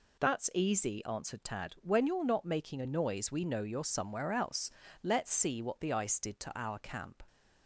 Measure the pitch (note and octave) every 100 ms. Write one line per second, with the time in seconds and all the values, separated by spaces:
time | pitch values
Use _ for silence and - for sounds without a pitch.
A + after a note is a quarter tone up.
0 | _ _ C3+ - - - F#3+ G3 B2 G#2
1 | - A2 - A#2 - G#2 F2 - E3+ G#3+
2 | C4+ F#4 C#4 A3+ F3 D#3 - C#3 B2+ D#3
3 | C#3+ G2 - D3 F3 A#2 G#2 A#2+ D#3+ -
4 | G2+ G#2+ D3+ A#3 G3+ - - - - -
5 | F3 A#3 - - E3 A#2 A#2 - D#3 A2
6 | G#2+ - G#2+ G2+ - - A2 G#2 - A#2
7 | F#2 - - _ _ _